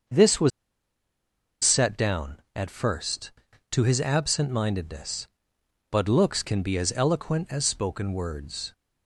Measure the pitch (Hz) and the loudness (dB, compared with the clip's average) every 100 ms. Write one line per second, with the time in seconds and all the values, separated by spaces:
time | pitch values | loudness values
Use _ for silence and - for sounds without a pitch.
0 | _ 127 214 - 147 _ _ _ _ _ | _ 6 6 6 2 _ _ _ _ _
1 | _ _ _ _ _ _ - - 117 107 | _ _ _ _ _ _ 2 2 2 2
2 | 107 90 69 73 _ - 95 - 117 85 | 0 0 -4 -12 _ -8 -8 -2 -2 -2
3 | - - - _ _ _ _ - 117 127 | -6 -8 -12 _ _ _ _ 0 2 2
4 | 135 147 143 - 143 123 107 95 82 78 | 0 -2 0 -2 0 0 0 -2 -4 -12
5 | - - - _ _ _ _ _ _ 107 | -10 -10 -12 _ _ _ _ _ _ -2
6 | 95 131 190 - - 104 92 95 90 - | 2 4 2 0 -2 -2 0 0 -2 0
7 | 139 160 - 160 175 143 - - 98 - | 0 0 -2 -4 -2 -2 -2 -2 -4 -2
8 | 98 95 87 73 71 - - _ _ _ | -4 -2 -4 -6 -10 -10 -12 _ _ _